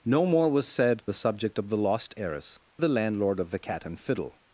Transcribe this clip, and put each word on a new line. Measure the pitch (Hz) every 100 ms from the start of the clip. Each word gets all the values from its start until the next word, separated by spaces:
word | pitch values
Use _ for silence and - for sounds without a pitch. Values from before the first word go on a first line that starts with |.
No | 117 143
more | 180 165 160
was | 143 139
said | - 123 117 -
the |
subject | - 117 104 110 -
of | 101
the | 107
lost | 104 110 - -
heiress, | 95 73 - - _ -
the | 160
landlord | 120 110 104 101 95
of | 85
the | 95
"Cat | - 82 82
and | 85
Fiddle." | - 113 69 - _